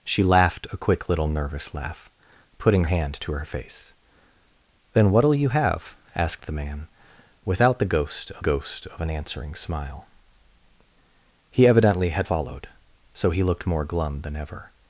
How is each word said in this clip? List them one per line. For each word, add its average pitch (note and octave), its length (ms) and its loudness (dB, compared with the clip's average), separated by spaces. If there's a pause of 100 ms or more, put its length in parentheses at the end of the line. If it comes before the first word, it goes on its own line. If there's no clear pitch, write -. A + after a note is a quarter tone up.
She - 200 0
laughed F2+ 480 4
a G2 60 -10
quick - 320 0
little D#2+ 180 0
nervous D2+ 460 -4
laugh, - 360 -10 (480)
putting F#2+ 280 4
hand D#2 360 -2
to D#2+ 120 -6
her D2 120 -6
face. - 480 -12 (1000)
"Then G#2 180 6
what'll C3+ 240 4
you C#3+ 140 0
have?" A2+ 460 -2 (200)
asked E2+ 320 -4
the D#2+ 60 -6
man, D2 340 -8 (580)
without B2 340 2
the G#2 60 2
ghost D#2 460 -2
of - 140 -14
ghost - 480 -4
of - 140 -12
an E2 100 -2
answering D2+ 440 -6
smile. D2 540 -8 (1400)
He B2 160 6
evidently G#2 440 4
had F2+ 180 -2
followed, C#2 460 -4 (460)
so - 160 0
he F2+ 140 0
looked F2+ 220 0
more D#2+ 180 0
glum D#2 340 -4
than D2 180 -8
ever. - 360 -12 (180)